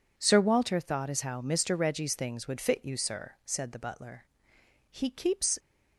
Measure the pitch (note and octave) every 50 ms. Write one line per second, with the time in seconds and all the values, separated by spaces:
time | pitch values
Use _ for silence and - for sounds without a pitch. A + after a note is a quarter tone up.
0 | _ _ _ _ - - G#3 G#3 F#3+ G#3+ A3+ A#3+ B3 - F#3+ F3 - - D3+ C3+
1 | C3+ C#3 C#3+ - - C3+ B2 B2 B2 C3+ D#3+ E3 - - F#3 E3 E3+ D#3 D3 -
2 | D#3 C#3 - - C3 B2 A#2+ A#2 - - C3 B2+ - - B3+ - - C#3 C3+ A#2+
3 | - - A2 G2+ - - - _ _ - - - C3+ B2 A#2+ A#2+ - A#2+ - -
4 | B2 B2 B2+ B2 - _ _ _ _ _ _ - _ _ _ _ _ _ - -
5 | C4+ B3+ - - - F4 G4 - - - - - _ _ _ _ _ _ _